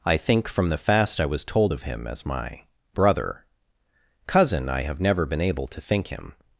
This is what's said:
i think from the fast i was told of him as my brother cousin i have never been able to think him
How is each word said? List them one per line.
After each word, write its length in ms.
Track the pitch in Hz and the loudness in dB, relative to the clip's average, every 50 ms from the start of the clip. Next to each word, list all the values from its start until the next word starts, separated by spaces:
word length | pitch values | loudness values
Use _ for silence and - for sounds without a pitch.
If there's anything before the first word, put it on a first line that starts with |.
| _ | _
i 140 | 87 - | 2 0
think 300 | - - - 117 113 113 | 2 2 2 2 2 2
from 220 | - - - 92 85 | 0 -2 0 0 2
the 80 | 78 | 0
fast 440 | 73 - - 104 107 107 - - - | 0 2 2 4 4 2 2 0 -2
i 40 | 80 | -2
was 200 | 71 76 71 - | -2 -2 -4 -6
told 280 | - - 110 107 98 | -2 0 2 2 2
of 100 | 78 67 | 0 -4
him 260 | - - 60 57 58 | -6 -8 -8 -8 -8
as 180 | 57 58 - - | -8 -10 -8 -6
my 360 | - 67 64 58 - - - _ _ _ _ _ _ _ | -6 -6 -6 -6 -8 -12 -16 _ _ _ _ _ _ _
brother 520 | - 95 101 92 - 50 50 - - _ _ _ _ _ _ _ _ _ _ _ _ _ _ _ _ _ | 4 4 4 4 2 -2 -6 -8 -12 _ _ _ _ _ _ _ _ _ _ _ _ _ _ _ _ _
cousin 440 | - - 95 185 - 92 69 64 65 | 2 4 4 4 4 2 -2 -2 -2
i 120 | 65 67 | -2 -2
have 180 | 67 73 71 73 | -2 -4 -4 0
never 260 | 92 98 101 90 80 | 2 2 2 2 0
been 160 | 71 80 76 | -2 0 0
able 260 | 87 95 85 71 67 | 0 0 0 -2 -6
to 140 | - - - | -8 -10 -14
think 280 | - - 110 101 - | -2 0 0 0 0
him 280 | - - - - - - _ _ _ _ | -4 -10 -12 -12 -16 -20 _ _ _ _